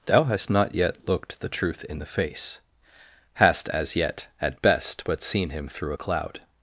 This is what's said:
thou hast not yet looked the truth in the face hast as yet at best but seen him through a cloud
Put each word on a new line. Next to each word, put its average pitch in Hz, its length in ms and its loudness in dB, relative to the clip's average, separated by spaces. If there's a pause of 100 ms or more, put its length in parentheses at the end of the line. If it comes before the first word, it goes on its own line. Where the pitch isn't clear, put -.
thou 123 200 6
hast 110 240 0
not 101 240 2
yet - 340 0
looked - 320 -4
the - 100 -8
truth - 400 -4
in 76 100 -8
the 76 60 -8
face - 540 -4 (760)
hast - 360 4
as 78 260 -2
yet - 320 -2 (140)
at 71 200 -4
best - 440 2
but 82 160 -2
seen 92 300 0
him 73 160 -8
through 73 260 -8
a 73 40 -4
cloud - 460 -4 (220)